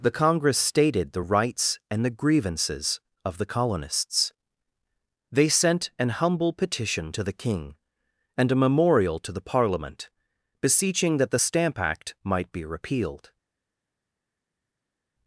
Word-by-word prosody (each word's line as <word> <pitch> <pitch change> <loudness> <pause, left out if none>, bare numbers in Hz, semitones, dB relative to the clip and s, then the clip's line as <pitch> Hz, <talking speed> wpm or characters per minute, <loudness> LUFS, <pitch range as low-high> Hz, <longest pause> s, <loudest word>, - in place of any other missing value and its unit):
The 120 - +2
Congress 155 -4 +2
stated 150 - +2
the 90 - -5
rights 105 +6 +1
and 110 +3 -1
the 120 -2 -3
grievances 140 - 0 0.2
of - - -6
the - - -3
colonists. 110 - 0 1.0
They 150 +3 +3
sent 170 +2 +4
an 125 - +1
humble 170 +6 0
petition 110 - -3
to 105 - -5
the 100 - -5
king, 80 - -6 0.6
and 125 +1 +2
a - - +3
memorial 135 - +4
to - - -10
the - - -9
Parliament, 90 - -2 0.5
beseeching 170 +3 +3
that 130 - 0
the 125 - +2
Stamp 165 0 +1
Act - - -4
might 95 -2 -2
be 85 -3 -9
repealed. 80 +1 -6
125 Hz, 130 wpm, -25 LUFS, 95-155 Hz, 1.0 s, sent